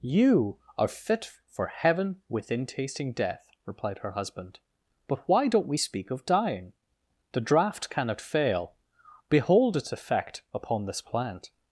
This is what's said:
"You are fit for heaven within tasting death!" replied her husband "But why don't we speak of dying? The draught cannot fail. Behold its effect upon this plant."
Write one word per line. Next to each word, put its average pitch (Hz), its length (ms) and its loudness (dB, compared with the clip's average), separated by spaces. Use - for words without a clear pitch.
"You 160 540 4
are 110 80 4
fit - 420 -4
for - 220 -4
heaven 185 600 0
within 117 380 -2
tasting 135 480 -6
death!" 95 340 -2
replied 104 320 -6
her 101 120 -6
husband 95 480 -8
"But - 200 -4
why 233 200 4
don't 214 200 2
we 143 100 -2
speak - 340 -6
of 131 160 -6
dying? 143 460 0
The 123 80 0
draught 160 480 2
cannot 117 320 -2
fail. 110 540 0
Behold 185 480 4
its - 160 -4
effect - 500 -4
upon 104 320 -4
this 98 160 -6
plant." 113 480 -6